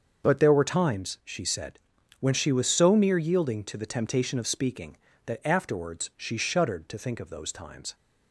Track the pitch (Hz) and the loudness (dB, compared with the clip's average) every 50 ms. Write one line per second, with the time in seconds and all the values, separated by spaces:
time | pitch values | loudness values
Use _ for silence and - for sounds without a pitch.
0 | _ _ _ _ - - 139 - 156 151 147 143 139 - - 180 180 151 110 95 | _ _ _ _ 2 2 4 6 6 6 6 6 4 2 2 2 2 2 0 -2
1 | 92 - - _ _ - - - 98 - - 104 78 69 _ - _ _ _ _ | -6 -8 -12 _ _ -14 -12 -8 -6 -6 -6 -6 -8 -12 _ -18 _ _ _ _
2 | _ _ - _ - 135 131 - - 156 135 127 123 - - - 170 180 214 220 | _ _ -12 _ -2 0 0 2 0 2 2 2 2 0 4 6 6 6 8 6
3 | 202 190 185 175 151 160 180 185 165 131 110 107 101 - - 104 107 - - 127 | 4 4 2 0 0 0 0 0 0 0 -4 -6 -6 -10 -10 -10 -10 -6 -4 -4
4 | 110 - - 131 127 - - 123 110 - - _ 135 127 - - 85 76 76 _ | -4 0 0 -2 -2 0 -4 -4 -4 -4 -4 _ -4 -4 -4 -6 -14 -14 -16 _
5 | _ _ _ _ _ - 117 - - 151 170 185 - - 117 90 85 82 82 - | _ _ _ _ _ -8 -8 -4 0 0 0 0 0 -4 -8 -6 -6 -10 -8 -10
6 | - - _ _ - - 117 110 - - - 180 170 117 95 82 78 - - 104 | -10 -12 _ _ -8 -8 -6 -4 -4 0 0 0 0 0 -2 -8 -8 -12 -14 -8
7 | - 127 120 - - - 82 76 80 - - - 80 73 65 64 - - - _ | -6 -8 -8 -8 -10 -12 -12 -10 -10 -10 -10 -10 -16 -16 -16 -14 -14 -14 -16 _
8 | _ _ _ _ _ _ | _ _ _ _ _ _